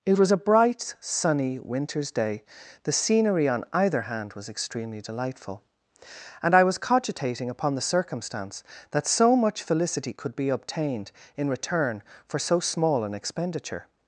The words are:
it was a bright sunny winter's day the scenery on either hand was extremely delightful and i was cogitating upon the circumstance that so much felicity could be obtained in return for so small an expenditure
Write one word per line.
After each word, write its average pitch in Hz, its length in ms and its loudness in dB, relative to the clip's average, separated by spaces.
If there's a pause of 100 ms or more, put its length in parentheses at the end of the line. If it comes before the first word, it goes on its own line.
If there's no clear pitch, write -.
it 196 140 4
was 190 140 6
a 202 60 6
bright 226 640 2
sunny 135 580 0
winter's 143 540 -6
day 107 320 -4 (400)
the 151 80 0
scenery 208 560 2
on 120 240 0
either 170 300 2
hand 107 320 -8
was 101 140 -12
extremely 113 520 -8
delightful 113 600 -8 (800)
and 175 140 4
i 185 80 10
was 185 160 2
cogitating 135 720 -2
upon 139 240 -2
the 127 60 -2
circumstance 120 840 -4 (300)
that - 160 0
so 233 260 6
much 226 260 2
felicity 160 520 -2
could - 240 -8
be 135 140 0
obtained 131 600 -4 (260)
in 143 120 -2
return 127 540 -2 (220)
for - 140 -4
so 175 220 2
small 160 420 0
an 104 100 -4
expenditure 151 760 -8 (180)